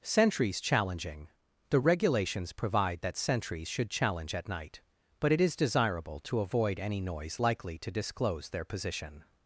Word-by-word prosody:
Sentries 180 - +4
Challenging. 85 -7 0 0.4
The 140 - +6
Regulations 110 - +3
provide 95 -5 0
that 90 - -3
sentries 95 - -1
should 110 +2 -2
challenge 85 - 0
at - - -5
night, - - -8 0.4
but 150 0 +4
it 155 - +4
is 180 -4 +4
desirable 100 - +1
to 120 - -2
avoid 105 0 +1
any 100 0 -3
noise 80 +1 -6
likely 115 -9 0
to - - -7
disclose - - -3
their - - -4
position. 75 0 -6
100 Hz, 150 wpm, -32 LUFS, 85-120 Hz, 0.4 s, The